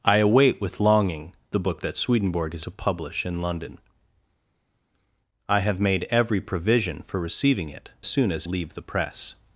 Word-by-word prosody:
I 100 +1 +6
await 120 +6 +6
with 95 -2 -6
longing 100 -6 +2 0.2
the 105 - 0
book 90 -4 -3
that - - -5
Swedenborg 90 -9 0
is 80 - -4
to - - -6
publish - - -4
in 85 -1 -5
London. 85 -1 -6 1.7
I 100 0 +4
have 100 -1 -1
made 95 -3 +1
every 115 -4 +2
provision 100 +3 0
for 95 - -5
receiving 85 - +1
it 70 - -16
soon 130 -7 +3
as 80 -1 -1
leave 85 -2 -5
the - - -11
press. - - -2
95 Hz, 165 wpm, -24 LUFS, 85-105 Hz, 1.7 s, I